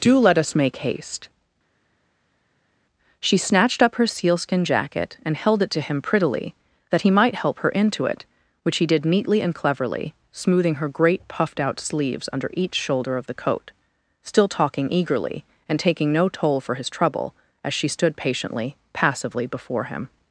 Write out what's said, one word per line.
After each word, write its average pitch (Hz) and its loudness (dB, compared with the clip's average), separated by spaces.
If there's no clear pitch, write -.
Do 254 6
let 190 8
us - -2
make 139 2
haste!" - -8
She - 2
snatched 202 2
up 233 4
her 233 2
sealskin 175 0
jacket, 120 -2
and 156 -2
held 214 2
it 185 0
to 156 -2
him 143 -4
prettily, 165 0
that 170 2
he 196 4
might 214 4
help - -2
her - -2
into 202 0
it, - -4
which - -2
he 170 2
did 156 2
neatly 196 2
and 170 -2
cleverly, 135 -4
smoothing 175 2
her 147 -4
great 165 0
puffed - -4
out 135 -2
sleeves 143 -4
under 135 -4
each 180 -4
shoulder 131 -2
of 123 -8
the - -8
coat, - -4
still 202 2
talking 143 -2
eagerly 151 -2
and 156 -2
taking 160 2
no 175 2
toll 143 0
for - -6
his - -8
trouble - -2
as - -4
she - -2
stood 160 0
patiently, 123 -4
passively 127 -2
before 123 -4
him. 87 -8